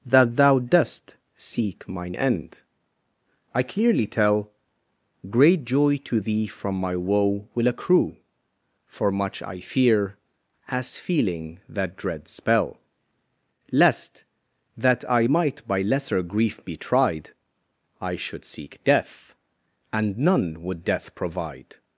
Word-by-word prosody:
That 125 -2 +5
thou 140 0 +7
dost 135 +7 +1 0.2
seek 105 -6 -4
mine 90 -1 -6
end 130 +1 -2 0.9
I 125 - +2
clearly 195 - +1
tell, 105 -1 +2 0.8
Great 145 - +5
joy 145 +3 +3
to 115 - 0
thee 110 +1 -1
from 100 -1 -5
my 95 -1 -2
woe 100 +3 0
will 120 0 +1
accrue: 180 +9 +2 0.7
For 100 - -1
much 100 0 -3
I 90 - -8
fear, 105 -4 +2 0.5
as 125 0 -3
feeling 85 - -2
that 95 -3 -4
dread - - -6
spell. - - 0 0.9
Lest, - - +3 0.5
that 125 -1 +2
I 120 -2 +4
might 145 0 0
by 95 -1 0
lesser 120 -2 0
grief 105 +5 -1
be 85 -4 -8
tried, 80 +1 0 0.7
I - - -3
should - - -7
seek 75 -2 -11
death, - - +1 0.6
and 110 -2 -1
none 115 - +1
would 85 -1 -6
death - - -2
provide. 80 -7 -7
105 Hz, 125 wpm, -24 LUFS, 95-130 Hz, 0.9 s, thou